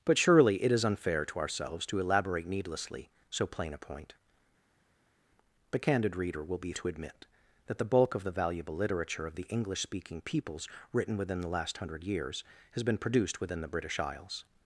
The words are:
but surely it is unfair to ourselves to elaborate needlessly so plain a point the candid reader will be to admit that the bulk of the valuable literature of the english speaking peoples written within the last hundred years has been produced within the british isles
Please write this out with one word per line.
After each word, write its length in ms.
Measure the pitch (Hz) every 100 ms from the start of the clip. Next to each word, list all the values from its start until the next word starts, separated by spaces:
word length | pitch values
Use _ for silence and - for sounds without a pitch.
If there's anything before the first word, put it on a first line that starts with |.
but 140 | - 160
surely 460 | - 165 120 98
it 80 | 123
is 140 | 120
unfair 400 | 110 101 92 80
to 140 | 76 87
ourselves 460 | 78 - 67 82 -
to 120 | 101
elaborate 480 | 92 98 95 87 85
needlessly 640 | 95 90 78 - - - _ _
so 160 | -
plain 280 | 98 - 85
a 40 | 73
point 380 | - 71 - - _ _ _ _ _ _ _ _ _ _ _ _ _ _ _
the 60 | 127
candid 360 | - 131 107
reader 280 | 87 87 78
will 160 | 78 90
be 140 | 90
to 140 | 85 90
admit 380 | 82 76 - - _ _ _ -
that 120 | 120
the 60 |
bulk 300 | 113 127 127
of 80 | 104
the 80 | 95
valuable 460 | 92 87 85 80 80
literature 500 | 104 90 82 - 80
of 80 |
the 120 | 80 87
english 340 | 117 101 92
speaking 380 | - 98 - 82
peoples 480 | - 160 - 78 - - -
written 240 | 123 - 104
within 240 | 95 90
the 100 | 87
last 280 | 87 80 -
hundred 260 | 90 78
years 400 | 87 95 65 - - - _
has 120 | -
been 120 | 120 107
produced 440 | - 123 95 -
within 200 | 90 87
the 80 | 76
british 300 | 82 78 -
isles 480 | 73 71 - - - _